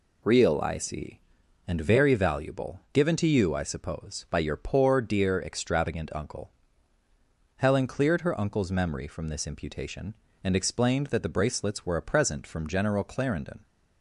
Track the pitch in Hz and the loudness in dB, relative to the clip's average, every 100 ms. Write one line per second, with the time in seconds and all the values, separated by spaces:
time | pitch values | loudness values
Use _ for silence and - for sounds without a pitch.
0 | _ _ - 123 101 73 78 82 - - | _ _ 4 6 6 4 -2 -6 -4 -4
1 | - - _ _ _ _ - 82 80 117 | -4 -12 _ _ _ _ -4 -2 6 6
2 | 143 117 92 76 78 - 57 - _ 143 | 6 6 4 0 -6 -8 -10 -10 _ 2
3 | 147 160 165 139 90 71 73 78 - 80 | 2 2 4 4 4 0 -4 -8 -8 -10
4 | - - - 87 76 73 - 135 135 131 | -10 -16 -2 0 0 -4 0 2 4 2
5 | 110 101 95 92 78 - - 82 82 82 | 0 0 2 0 -4 -10 -2 0 0 -4
6 | 78 76 78 - - _ _ _ _ _ | -8 -8 -10 -14 -16 _ _ _ _ _
7 | _ _ _ _ _ _ 135 135 127 - | _ _ _ _ _ _ 2 2 0 0
8 | 147 170 175 - 101 107 90 92 87 69 | 0 2 -2 -2 -2 -2 -2 -2 -2 -4
9 | 73 - 80 76 76 73 73 - 69 - | -8 -8 -8 -6 -8 -8 -10 -8 -10 -10
10 | 85 - _ _ 95 92 - - 120 135 | -12 -14 _ _ 0 0 0 0 0 0
11 | 143 113 87 92 113 - 101 - - 85 | -2 -2 -2 0 0 0 -4 -6 -4 -4
12 | - 151 147 71 - 85 78 92 104 104 | 0 0 0 -4 -8 -8 -4 -2 0 -2
13 | 95 - 131 87 65 - _ _ _ _ | -4 -4 -4 -4 -8 -14 _ _ _ _